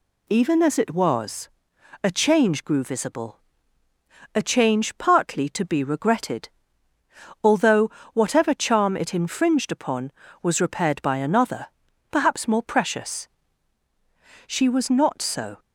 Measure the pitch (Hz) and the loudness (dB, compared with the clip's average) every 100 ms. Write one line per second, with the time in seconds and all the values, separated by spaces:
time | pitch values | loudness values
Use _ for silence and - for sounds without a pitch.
0 | _ _ _ 220 247 330 330 - - 165 | _ _ _ 0 4 4 2 2 -2 0
1 | 180 120 107 - - _ _ _ _ - | 0 0 -4 -12 -16 _ _ _ _ -4
2 | 196 - - 320 226 143 - 143 127 131 | -4 0 2 4 4 0 -2 -2 -2 -8
3 | 127 120 113 - _ _ _ _ _ _ | -8 -10 -12 -14 _ _ _ _ _ _
4 | _ _ - 214 - - 226 214 220 - | _ _ -6 -4 0 2 2 2 -2 -4
5 | - 349 - - 143 - 180 151 135 151 | 2 4 2 -4 -4 -4 -2 -2 -2 -2
6 | 208 226 - 113 - _ _ _ _ _ | 0 0 -2 -10 -10 _ _ _ _ _
7 | _ - - - 214 214 226 214 190 - | _ -20 -20 0 2 4 4 4 2 -4
8 | - 226 214 302 330 277 - 220 202 190 | -6 0 2 2 2 -2 0 2 2 -2
9 | 165 180 170 - 339 302 - 160 - 127 | -4 -2 -4 0 2 2 0 -8 -6 -6
10 | 131 _ - - 175 160 180 - 165 143 | -8 _ -20 -6 -2 0 -2 0 -2 0
11 | 143 135 139 208 247 - - _ _ _ | -2 -2 0 0 0 -4 -12 _ _ _
12 | _ 302 285 - - 220 - - - - | _ 0 0 0 -2 -2 0 -2 -2 -8
13 | - - - _ _ _ _ _ _ _ | -10 -12 -14 _ _ _ _ _ _ _
14 | _ _ _ - _ - 262 262 240 254 | _ _ _ -20 _ 0 0 0 0 2
15 | 302 - - - 107 104 _ | 2 -2 -8 -6 -10 -14 _